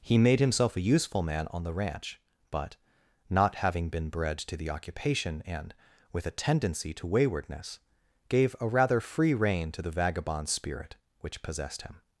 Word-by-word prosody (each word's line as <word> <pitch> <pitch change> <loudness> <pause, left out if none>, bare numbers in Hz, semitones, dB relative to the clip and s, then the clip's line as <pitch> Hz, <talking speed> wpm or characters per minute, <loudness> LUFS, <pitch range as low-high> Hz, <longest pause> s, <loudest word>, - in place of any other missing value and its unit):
He 115 - +4
made 125 +3 +8
himself 125 -5 +4
a 90 - -2
useful 135 - +3
man 80 -2 -3
on 85 0 -6
the 85 -1 -5
ranch, 100 +3 -5 0.3
but, - - -5 0.5
not 100 +2 +4
having 85 -4 0
been 80 -1 -4
bred 75 -1 -3
to - - -6
the 80 - -6
occupation 85 - -3
and 85 -5 -8 0.4
with 85 0 -5
a - - -3
tendency 115 - 0
to 85 - -8
waywardness, 120 +8 0 0.5
gave 130 0 +4
a 115 - -1
rather 130 +1 +5
free 160 +7 +2
rein 100 - +1
to 90 - -8
the 85 -2 -5
vagabond 80 -3 -2
spirit - - -3 0.2
which - - -10
possessed - - -6
him. - - -17
90 Hz, 170 wpm, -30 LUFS, 80-125 Hz, 0.5 s, made